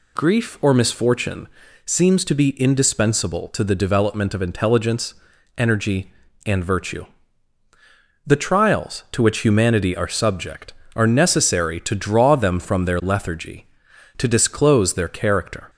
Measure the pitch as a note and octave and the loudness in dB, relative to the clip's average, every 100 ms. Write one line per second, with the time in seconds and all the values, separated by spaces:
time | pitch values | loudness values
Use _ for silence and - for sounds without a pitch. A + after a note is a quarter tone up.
0 | _ - D3+ A3+ A#3 - D3 B2+ A2+ - | _ -2 0 0 -2 -2 2 4 2 0
1 | A#2 B2 - F#2 - - - - - - | 0 0 -2 -10 -14 -20 -20 -18 -6 2
2 | F3+ F#3 - C#3+ C#3 - C3 C3+ C3 - | 2 2 0 2 0 2 0 2 0 2
3 | G#2+ A2 F2+ E2+ - - G2+ F#2 G2 G2+ | 0 0 -4 -6 -8 -4 -2 0 2 2
4 | G#2 G#2+ G2+ F#2+ F2+ - A2 A#2 A2+ A#2 | 0 -2 -4 -4 -6 -2 0 2 0 -4
5 | - - _ _ _ - A#2 G#2+ G#2+ F#2+ | -6 -14 _ _ _ -2 0 0 0 -4
6 | - _ _ _ - F#2+ F2 F#2 - - | -6 _ _ _ -4 -2 0 -2 -4 -12
7 | - _ _ _ _ _ _ _ _ _ | -14 _ _ _ _ _ _ _ _ _
8 | _ _ - D3 - F#3+ G#3+ A2 - - | _ _ 0 0 2 2 2 0 -4 -16
9 | _ - A2+ - A2+ G#2 A#2 A2+ F#2 F2 | _ 0 0 2 2 4 2 2 0 -4
10 | F2 - A2+ F2+ D#2 - - - - - | -6 -2 -2 -4 -10 -14 -20 -20 -12 -2
11 | A2+ A#2+ F3 E3 - F2+ E2 E2 - G2 | 2 4 2 2 0 0 -2 -4 -6 -6
12 | G2 A2 C3 D3 G2+ F2+ - F#2+ F2+ F2 | 0 4 4 4 2 -2 -2 -2 0 -2
13 | F2 G2+ - D#2+ - - _ _ _ - | 0 -2 -4 -10 -12 -16 _ _ _ -20
14 | - - A#2+ A2 - - D3 C#3 F2+ - | -20 -4 2 2 2 2 4 4 2 -2
15 | E2+ - G#2+ G2+ - - - | -6 -2 0 0 -2 -16 -18